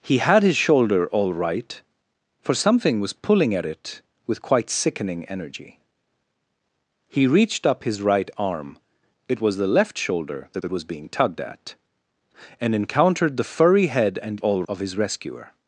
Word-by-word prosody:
He 135 - +2
had 195 +11 +5
his 190 -6 +4
shoulder 110 - +4
all 100 -3 0
right, 85 -1 -5 0.6
for - - -1
something 210 - +3
was 100 -1 -4
pulling 195 - +2
at 90 -2 -3
it 80 - -10 0.2
with - - -4
quite - - +1
sickening 90 -5 -2
energy. 95 -1 -12 1.3
He 135 -2 +2
reached 200 - +3
up - - +1
his 110 -5 -4
right 100 -1 +1
arm, 85 -8 -5 0.5
it 125 -2 -1
was 105 -3 0
the 100 -1 -1
left - - +2
shoulder 80 -4 -4
that 95 - -7
that 90 0 -7
was 90 -4 -5
being 75 -2 -11
tugged - - -1
at, - - -12 0.8
and 115 -2 -1
encountered 150 - +2
the 120 - -1
furry 180 +4 +4
head 105 - 0
and 105 -1 -8
all 100 -3 0
of 100 -2 -7
his 95 -1 -6
rescuer. 100 - -5
105 Hz, 165 wpm, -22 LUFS, 95-140 Hz, 1.3 s, had